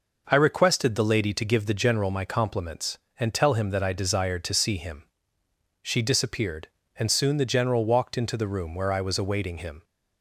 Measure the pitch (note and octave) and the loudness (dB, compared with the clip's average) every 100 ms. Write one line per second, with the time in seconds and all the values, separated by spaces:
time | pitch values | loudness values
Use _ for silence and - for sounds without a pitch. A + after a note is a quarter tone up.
0 | _ _ - C#3 D3+ - F#3 - C3 G#2 | _ _ 2 4 4 6 4 4 0 2
1 | A2 A2 G#2 G2 G#2 A#2 G#2 G2+ A#2+ A2+ | 2 4 2 -2 0 0 0 0 2 2
2 | G2 G2 F#2+ - A2 G#2 E2+ D#2 - - | 0 -2 -2 -2 0 -2 -6 -8 -8 -8
3 | _ _ A2+ - D3 A2+ G2+ G2 F#2+ F#2 | _ _ -4 2 2 2 0 0 0 -2
4 | F#2 G2 F#2 F2+ - - - F#2+ E2+ D2+ | -2 0 0 -4 -2 -2 0 -2 -6 -12
5 | _ _ _ _ _ _ _ _ - C3 | _ _ _ _ _ _ _ _ -4 -2
6 | A2+ C3+ B2+ - G2 D#2+ - _ _ - | 2 0 0 -4 -4 -4 -14 _ _ -4
7 | A2+ - C#3 D3 C3 C3 B2 A#2+ A2 B2 | -2 0 0 0 0 2 2 0 2 2
8 | B2 - A#2 A#2 G#2 G2 E2 E2+ F#2+ F#2+ | 0 -4 -4 -2 -2 -2 -4 -2 0 0
9 | F#2+ F#2 G2 G#2 F#2 E2 E2+ D2+ _ _ | -2 -2 -2 -2 -4 -6 -10 -12 _ _
10 | _ _ | _ _